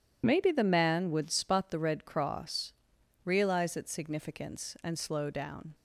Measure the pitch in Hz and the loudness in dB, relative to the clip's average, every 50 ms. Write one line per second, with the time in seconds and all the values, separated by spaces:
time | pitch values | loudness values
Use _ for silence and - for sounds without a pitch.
0 | _ _ _ _ - 214 277 370 - 381 311 285 214 190 180 170 165 160 160 170 | _ _ _ _ 2 4 4 4 4 4 4 4 4 6 6 6 6 4 4 2
1 | 190 175 165 156 151 160 - - - - 190 190 185 - - 156 160 160 156 - | 0 0 0 0 0 0 -2 -4 0 2 2 2 2 -2 -4 -2 0 0 0 -2
2 | - - - 160 143 - - - - - - - - - _ _ _ _ _ _ | -6 -6 -2 -2 -2 -2 -4 -6 -8 -6 -6 -8 -8 -8 _ _ _ _ _ _
3 | _ _ _ _ _ 180 185 196 202 196 185 175 175 165 - 156 - - - - | _ _ _ _ _ 2 2 4 4 4 4 2 0 0 -2 -6 -8 -6 -6 -6
4 | 151 - 151 156 - 160 - - 147 - - - - - - - - 170 165 156 | -4 -4 -4 -4 -4 -8 -8 -8 -8 -8 -8 -10 -10 -12 -12 -8 -6 -6 -4 -4
5 | - - 156 147 147 147 147 143 143 147 143 - - 160 151 _ | -4 -4 -2 -2 -2 -4 -4 -6 -8 -6 -10 -12 -12 -14 -16 _